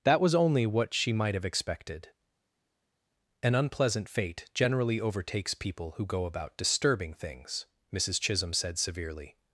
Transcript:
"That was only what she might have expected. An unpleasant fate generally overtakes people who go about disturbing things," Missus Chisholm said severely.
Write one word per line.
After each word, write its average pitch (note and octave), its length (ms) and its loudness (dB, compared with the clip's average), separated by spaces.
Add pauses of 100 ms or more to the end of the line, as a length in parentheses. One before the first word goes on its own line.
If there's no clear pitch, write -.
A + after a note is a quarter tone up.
"That D#3 180 6
was F3+ 120 6
only D#3+ 320 6
what A2 300 2
she - 180 0
might G#2+ 220 2
have F#2 100 -2
expected. - 640 -6 (1300)
An A#2+ 140 2
unpleasant B2 540 0
fate - 480 -4
generally B2 440 2
overtakes G2+ 540 -2
people E2+ 440 -6
who G#2+ 100 -2
go F#2 180 -2
about E2 320 -8
disturbing F#2 560 0
things," - 540 -10 (260)
Missus G2 280 -2
Chisholm F#2 340 0
said F2 240 -2
severely. D#2+ 580 -6 (180)